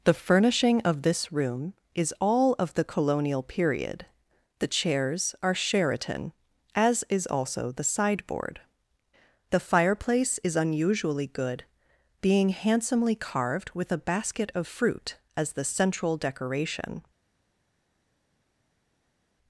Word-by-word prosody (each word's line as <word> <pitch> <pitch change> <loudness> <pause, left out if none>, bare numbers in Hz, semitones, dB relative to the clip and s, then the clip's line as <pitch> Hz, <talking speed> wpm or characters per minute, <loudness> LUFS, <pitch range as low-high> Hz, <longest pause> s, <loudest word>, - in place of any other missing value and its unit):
The 170 - +7
furnishing 235 +7 +5
of 165 -7 0
this 165 +1 +1
room 145 +4 -3 0.2
is 170 -3 0
all 250 +6 +5
of 180 - -3
the 165 - +1
Colonial 145 -3 0
period; 155 -1 -2 0.5
the - - 0
chairs 145 +2 0
are 185 0 +3
Sheraton, 185 -4 0 0.4
as 230 +3 +4
is 195 -2 0
also 130 -2 -3
the 150 - -7
sideboard. 205 +6 -1 0.9
The 185 - +4
fireplace 210 +9 +2
is 180 -2 -1
unusually 160 -1 +1
good, 125 -2 -5 0.6
being 195 0 +4
handsomely 230 +3 +2
carved 140 - -4
with 180 +1 -6
a 180 - +1
basket 200 +7 -2
of 175 -2 -3
fruit 225 +6 -2 0.2
as 155 -1 -1
the 140 - -4
central 180 0 0
decoration. 135 +1 -5
175 Hz, 115 wpm, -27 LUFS, 145-205 Hz, 0.9 s, The